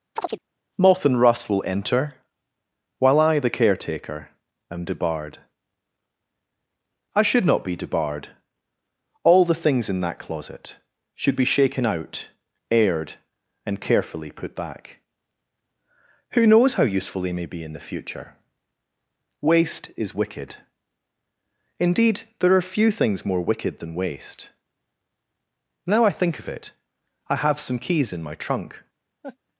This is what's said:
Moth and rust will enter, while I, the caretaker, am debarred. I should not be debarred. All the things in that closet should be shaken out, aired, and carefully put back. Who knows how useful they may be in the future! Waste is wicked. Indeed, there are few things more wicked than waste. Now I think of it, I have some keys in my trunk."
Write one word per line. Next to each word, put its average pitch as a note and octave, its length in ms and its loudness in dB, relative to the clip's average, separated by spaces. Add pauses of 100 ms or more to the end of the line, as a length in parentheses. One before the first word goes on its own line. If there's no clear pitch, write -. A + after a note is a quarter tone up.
(760)
Moth F#3 300 4
and B2+ 140 4
rust A#2+ 300 4
will G2 180 2
enter, B2 480 -2 (840)
while C3+ 220 4
I, D#3 180 2
the B2 140 0
caretaker, D#2+ 800 -2 (420)
am F2 140 -8
debarred. D#2+ 520 -4 (1800)
I G3+ 60 4
should A3 240 2
not C3 180 2
be F2+ 120 -4
debarred. D#2 540 -4 (960)
All F3 220 6
the E3 100 2
things C3 320 0
in F#2 140 -2
that F2 160 -4
closet - 600 -12 (340)
should - 220 -2
be B2+ 100 0
shaken C3+ 400 0
out, - 440 -4 (420)
aired, F#2 440 2 (520)
and G2+ 120 -4
carefully E2+ 520 -2
put - 240 -12
back. - 440 -12 (1300)
Who A3+ 160 4
knows A3+ 260 6
how F3+ 100 2
useful G2 380 -2
they F2+ 120 -2
may F2 120 -4
be E2 180 -8
in D#2 100 -10
the D2 140 -12
future! - 480 -10 (1040)
Waste E3 540 2
is G#2 200 -4
wicked. F2 400 -6 (1200)
Indeed, G3 440 2 (160)
there F#3 160 4
are F#3 80 4
few A3 260 0
things G#2+ 360 0
more F#2 160 0
wicked F2+ 360 -2
than E2 160 -10
waste. E2+ 560 -8 (1400)
Now G#3+ 180 4
I G#3+ 60 4
think F3 300 -2
of - 100 -10
it, - 220 -10 (560)
I C#3+ 80 -2
have D3 240 0
some - 180 -2
keys C#3+ 340 0
in E2 120 -8
my D2+ 100 -8
trunk." - 500 -6 (760)